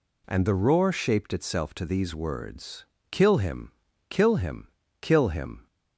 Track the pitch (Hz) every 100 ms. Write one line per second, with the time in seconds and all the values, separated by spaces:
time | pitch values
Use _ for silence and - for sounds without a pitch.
0 | _ _ - 95 95 95 110 165 190 -
1 | - 107 - 87 - 90 78 - 80 95
2 | 90 78 80 64 53 50 - - - _
3 | _ - 202 180 92 64 57 _ _ _
4 | _ - 220 202 90 57 - _ _ _
5 | - 156 113 76 64 57 _ _ _